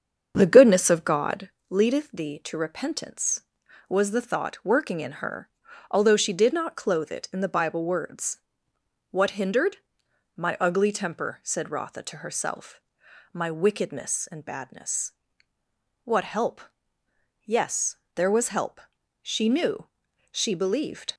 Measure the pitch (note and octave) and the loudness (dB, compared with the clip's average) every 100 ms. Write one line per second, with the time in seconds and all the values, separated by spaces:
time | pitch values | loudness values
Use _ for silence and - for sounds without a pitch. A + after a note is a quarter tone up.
0 | _ _ _ - F#3 C4+ B3+ F#3 - E3 | _ _ _ 4 10 12 12 8 4 0
1 | - D3 - G3 F#3+ _ _ F#3 A3+ C#4 | 0 -2 -2 -6 -10 _ _ 0 2 2
2 | D4+ G3 D3+ D3 - D#3+ D#3 - C#4+ - | -4 -10 -8 -8 -10 -6 -6 -6 -8 -6
3 | - - - - _ _ _ - _ F#3 | -10 -6 -2 -2 _ _ _ -20 _ 0
4 | G3+ A3+ A#3+ D#3 - - F3+ B3+ D4 E3+ | 0 -2 -2 -4 -4 -8 0 0 0 -6
5 | C3 C#3+ - - - _ - - - G3 | -6 -8 -8 -8 -14 _ -20 -20 -2 2
6 | G#3 G#3+ - F3 F3 E4 E4 - - E3 | 4 4 2 2 2 2 -6 -6 -2 -2
7 | D#3 - - F#3+ F#3+ E3 D#3+ E3+ E3 F3 | -2 -10 -8 -4 -2 0 -2 -2 -2 -4
8 | - - - - _ _ _ _ _ _ | -4 -10 -10 -10 _ _ _ _ _ _
9 | _ F3+ G3 G3 F#3+ A#3 F#4 - _ _ | _ 0 0 0 0 2 0 -4 _ _
10 | _ _ _ - E3+ D3 F3+ F3+ G#3 - | _ _ _ -6 -6 0 0 2 0 0
11 | F#3 D#3 C3+ - - - D#3+ D3 - - | -8 -6 -8 -8 -8 -6 -4 -6 -8 -10
12 | - D3 D3+ - - - - - _ _ | -14 -12 -10 -6 -6 -8 -14 -20 _ _
13 | - - _ F3 E3 D#3+ G3 G#3 F3+ C#3 | -20 -20 _ -8 -6 0 0 0 -6 -6
14 | - - - D#3+ - C#3 B2+ - - - | -6 -6 -6 -12 -10 -12 -12 -14 -8 -6
15 | - _ _ _ _ _ _ _ _ _ | -8 _ _ _ _ _ _ _ _ _
16 | - A3 F3+ G3+ A#3 - - _ _ _ | -2 -2 0 -4 -4 -4 -20 _ _ _
17 | _ _ _ _ - A3 E3+ - - - | _ _ _ _ -2 -2 0 -4 -6 -8
18 | _ - F#3 A3 A3+ G3 - - - _ | _ -2 0 2 0 -2 -4 -8 -20 _
19 | _ _ - - A3 C#4 C4 - - _ | _ _ -8 -2 2 2 0 -4 -12 _
20 | _ _ _ - - E3+ F#3+ B3 D4 - | _ _ _ -6 -4 -2 0 -2 -4 -8
21 | - | -12